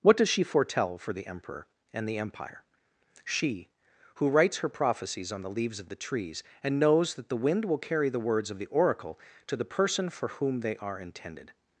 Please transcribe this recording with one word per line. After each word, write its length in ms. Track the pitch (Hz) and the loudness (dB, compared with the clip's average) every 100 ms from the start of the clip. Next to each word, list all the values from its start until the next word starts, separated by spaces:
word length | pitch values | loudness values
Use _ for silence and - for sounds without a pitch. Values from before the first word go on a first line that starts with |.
What 160 | 185 - | 8 6
does 120 | 143 | 4
she 120 | - | 2
foretell 560 | - 147 135 - 95 90 | 2 2 2 0 -2 -4
for 160 | - | -8
the 140 | 95 95 | -8 -8
Emperor 400 | 90 - 71 - _ _ | -10 -10 -14 -14 _ _
and 160 | 113 110 | -6 -4
the 80 | 110 | -4
Empire, 460 | 107 - - - _ _ _ _ _ - | -6 -8 -12 -12 _ _ _ _ _ -16
she, 460 | - - 151 98 - _ _ _ - | -6 -2 -2 -4 -10 _ _ _ -20
who 140 | - 143 | 0 4
writes 280 | 147 175 - | 6 6 2
her 120 | 156 | -6
prophecies 600 | - 135 113 95 - 92 | 0 0 0 -4 -8 -6
on 120 | 101 | -6
the 60 | 95 | -4
leaves 300 | 104 117 104 | -2 -2 -4
of 100 | 87 | -12
the 60 | |
trees 460 | 98 - 123 87 78 - - | -12 -6 -4 -4 -10 -14 -6
and 160 | 139 139 | -2 4
knows 340 | 151 156 170 | 6 6 4
that 140 | - 120 | -4 -6
the 80 | 120 | 0
wind 280 | 135 196 | 2 2
will 120 | 220 151 | 0 -2
carry 320 | - 160 139 | 0 0 0
the 100 | 123 | 0
words 300 | 113 110 104 | 0 0 0
of 80 | 98 | -8
the 80 | 101 | -2
oracle 520 | 147 175 117 85 78 - - | 2 2 2 -6 -12 -18 -20
to 100 | - | -8
the 100 | 117 | -4
person 440 | 120 - 190 - 180 | -2 2 2 2 -4
for 200 | - 120 | -4 -6
whom 320 | - 139 127 | -2 -2 0
they 140 | 113 107 | -4 -4
are 220 | 101 95 | -6 -8
intended?" 520 | 90 - 87 76 71 _ _ _ | -10 -12 -12 -12 -16 _ _ _